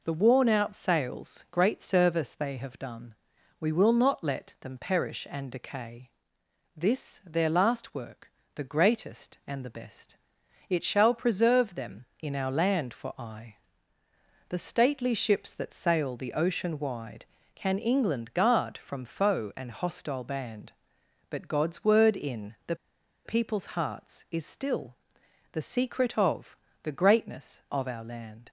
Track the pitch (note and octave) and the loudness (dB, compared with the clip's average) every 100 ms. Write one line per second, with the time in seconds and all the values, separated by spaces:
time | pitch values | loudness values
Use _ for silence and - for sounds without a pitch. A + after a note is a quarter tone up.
0 | - D#3+ G#3+ C4 A#3+ G#3+ G#3 - - E3 | -4 2 6 6 4 2 0 -4 0 0
1 | B2+ - - - - - F#3+ - - F#3 | 0 -6 -12 -18 -6 2 2 2 2 6
2 | F3+ E3 C3 - C#3+ C3 B2+ - C3 A#2 | 6 4 -4 -6 -6 -4 -8 -8 -10 -10
3 | A#2+ - _ _ _ _ D#3+ D#3+ G#3+ A#3 | -14 -20 _ _ _ _ -2 4 4 6
4 | C4 - D3+ C3 - - C3 C3 - F#3 | 4 2 -2 -2 -6 -14 -12 -10 -2 0
5 | A#2+ A#2 - C#3+ C#3 B2+ - C#3 A#2 A#2+ | 0 -6 -8 -8 -6 -10 -10 -10 -10 -14
6 | B2+ _ _ _ _ _ _ - F3 G3+ | -20 _ _ _ _ _ _ -2 0 0
7 | - - E3+ D#3+ D#3+ E3 G3+ B3 - C#3+ | -6 -14 -4 0 2 4 2 2 -6 -8
8 | A#2 - - _ _ - C3+ D3+ F#3+ A#3 | -10 -14 -20 _ _ -10 -4 4 4 4
9 | - G2 - - - C#3 B2 A#2 A2+ - | -6 -12 -16 -16 -8 -8 -8 -10 -14 -16
10 | - - _ _ _ _ _ F3 - G3+ | -18 -20 _ _ _ _ _ -2 0 4
11 | A3 A#3+ A#3+ F#3+ A#3 B3 B3 E3 A#2 A#2 | 4 4 0 4 4 4 2 -4 -10 -12
12 | - _ D3+ C#3 C3+ C3+ F#3+ F#3+ B2+ - | -18 _ -6 -2 0 2 2 2 -2 -8
13 | C3+ - A2+ A2 A2+ - _ _ _ _ | -10 -8 -10 -10 -14 -20 _ _ _ _
14 | _ _ _ _ _ F3 - - B3+ C#4+ | _ _ _ _ _ -4 -2 4 4 4
15 | B3+ A#3 - G3 - - C3+ - F3 E3 | -2 0 2 2 0 -8 -8 -2 2 2
16 | C#3 A#2+ B2+ C#3+ F3 - F3 D3+ C#3+ A#2 | 0 -4 -6 0 0 0 -4 -4 -4 -6
17 | A2+ - - _ _ _ F#3+ F#3+ A3+ C4+ | -8 -14 -20 _ _ _ -4 -2 0 2
18 | A3 B2+ A2+ - G#3+ A3 A2+ - - C3+ | 2 -2 -4 0 4 2 0 -10 -10 -8
19 | A#2+ - G#3 D#3 G#2+ - B2 A2+ F3 - | -8 0 0 2 -4 -8 -12 -4 -4 -4
20 | - C3 B2 C#3 B2 G#2+ A2 _ _ _ | -6 -6 -4 -6 -6 -10 -14 _ _ _
21 | _ _ _ C#3+ - D3 D#3+ - G#3+ G#3+ | _ _ _ -8 -2 0 0 0 4 6
22 | A3 G#3+ D3 A#2 G#2 - - E3 _ _ | 6 4 -6 -6 -8 -12 -6 -6 _ _
23 | _ _ - A3+ A3+ G#3 - - C3+ G#2+ | _ _ -2 -2 0 -4 -4 -4 -4 -4
24 | - - - E3 - - C#4 G3 B2+ _ | -12 -16 -6 -6 -6 -6 -2 -2 -4 _
25 | _ _ _ _ _ D#3+ - - B3+ - | _ _ _ _ _ -6 0 0 0 0
26 | B3 - F3+ G#2+ - - _ _ D#3 C#3 | 0 4 2 2 -8 -20 _ _ -10 4
27 | F#3+ A3 - A2+ - - _ C#3 B2+ A#2 | 6 6 2 -12 -12 -16 _ -4 -2 -6
28 | A2+ A#2 A2 A2 A#2+ | -8 -10 -10 -14 -20